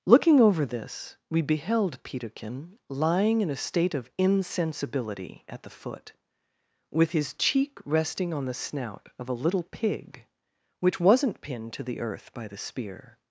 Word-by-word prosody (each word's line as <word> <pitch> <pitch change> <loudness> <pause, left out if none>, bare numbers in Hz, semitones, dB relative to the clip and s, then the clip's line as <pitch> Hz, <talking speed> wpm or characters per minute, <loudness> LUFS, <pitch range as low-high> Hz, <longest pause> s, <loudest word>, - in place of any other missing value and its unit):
Looking 285 +3 +9
over 195 -10 +6
this, 120 -3 -8
we 165 0 +2
beheld 160 - 0
Peterkin 125 - -9
lying 175 +11 +2
in 180 -8 0
a - - -3
state 170 +6 0
of 130 -5 -4
insensibility 155 - -1
at - - -12
the - - -14
foot, - - -12 0.8
with 160 +1 +3
his 150 -5 -1
cheek 275 +1 +2
resting 160 +3 0
on 140 -3 -3
the 130 - -3
snout 125 -7 -6
of 125 0 -9
a - - 0
little 165 +10 0
pig, 215 +6 -5 0.5
which 180 0 +2
wasn't 220 +7 +5
pinned 115 -5 -8
to - - -6
the 125 -1 -6
earth 115 -3 -6
by 115 -3 -8
the 100 0 -14
spear. 105 -4 -9
155 Hz, 160 wpm, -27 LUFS, 125-185 Hz, 0.8 s, Looking